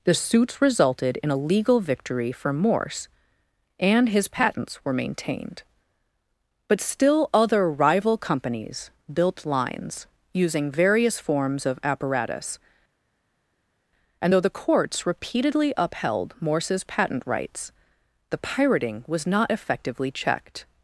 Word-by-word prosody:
The 175 - +5
suits 235 +9 +2
resulted 130 - +3
in 150 - -4
a 140 - +1
legal 210 - +3
victory 125 - -3
for 140 +2 -4
Morse, 180 +11 0 0.7
and 225 +7 +5
his 205 -2 +2
patents - - -1
were - - -1
maintained. - - -6 1.1
But - - +4
still 290 +1 +3
other 215 -4 +4
rival 190 +9 +3
companies 130 - -5 0.2
built 175 +3 0
lines, 130 -4 -4 0.3
using 160 -5 0
various 205 +9 +3
forms 140 -2 -2
of 130 -1 -2
apparatus, 140 -1 -3 1.6
and 175 +2 +3
though 190 - +6
the 195 - +2
courts 310 - 0
repeatedly 275 - 0
upheld 175 - -2
Morse's 165 +4 -1
patent - - -1
rights, - - -5 0.6
the - - -3
pirating 125 - 0
was 165 0 -3
not 205 +4 +2
effectively 135 - -3
checked. 135 - -4
175 Hz, 120 wpm, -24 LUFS, 140-225 Hz, 1.6 s, though